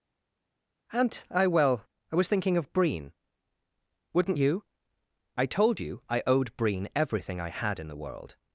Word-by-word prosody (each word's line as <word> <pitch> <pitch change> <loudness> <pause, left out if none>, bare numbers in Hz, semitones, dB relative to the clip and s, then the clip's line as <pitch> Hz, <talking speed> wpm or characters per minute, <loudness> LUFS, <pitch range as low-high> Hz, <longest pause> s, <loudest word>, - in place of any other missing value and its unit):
And 245 0 +1
I, 185 +1 +3
well, 140 - +3 0.3
I - - 0
was 180 +1 +4
thinking 190 -3 +2
of 170 -6 -1
Breen. 145 - 0 1.0
Wouldn't 180 -1 +2
you? 145 +8 +1 0.7
I - - +2
told 220 +2 +2
you - - -7
I 120 0 0
owed 130 -2 +2
Breen 100 -3 -1
everything 110 -11 -1
I 85 -1 -5
had 105 +1 -3
in 80 -1 -9
the 75 - -11
world. 75 -1 -11
140 Hz, 155 wpm, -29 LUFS, -, 1.0 s, was